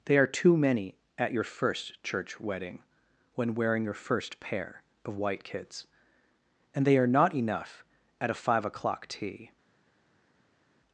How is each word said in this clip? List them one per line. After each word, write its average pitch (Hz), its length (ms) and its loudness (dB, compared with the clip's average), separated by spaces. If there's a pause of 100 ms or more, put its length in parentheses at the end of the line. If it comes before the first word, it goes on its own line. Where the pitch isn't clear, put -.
They 143 120 4
are 135 100 6
too 170 300 6
many 123 380 0 (220)
at 120 140 -2
your 110 120 0
first - 600 -4
church - 360 -6
wedding 95 420 -8 (540)
when 117 180 -2
wearing 113 300 2
your 104 100 -4
first - 460 -4
pair - 420 -8 (240)
of 104 120 -8
white 101 260 -4
kids - 420 -12 (880)
and 139 120 0
they 139 120 8
are 127 100 6
not 151 280 4
enough 110 480 -4 (360)
at 117 120 -2
a 107 40 -2
five 113 300 0
o'clock 101 420 -6
tea. 107 440 -10 (1400)